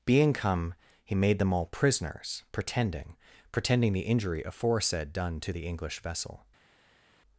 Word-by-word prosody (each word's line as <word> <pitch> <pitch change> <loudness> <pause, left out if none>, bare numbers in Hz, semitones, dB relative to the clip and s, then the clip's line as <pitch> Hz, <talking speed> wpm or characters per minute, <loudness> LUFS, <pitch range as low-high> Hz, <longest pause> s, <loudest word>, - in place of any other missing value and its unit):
Being 145 +4 +7
come, 90 -7 -1 0.3
he - - -6
made 100 +1 +4
them 95 -2 +2
all 85 -2 0
prisoners, 135 +9 0
pretending 115 -7 -3 0.3
pretending 120 -3 +3
the 95 +1 -2
injury 100 -9 +1
aforesaid 90 -7 +1
done 90 -4 -4
to 95 - -4
the 85 -2 -6
English 85 -2 -6
vessel. 85 0 -6
95 Hz, 140 wpm, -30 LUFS, 85-115 Hz, 0.3 s, Being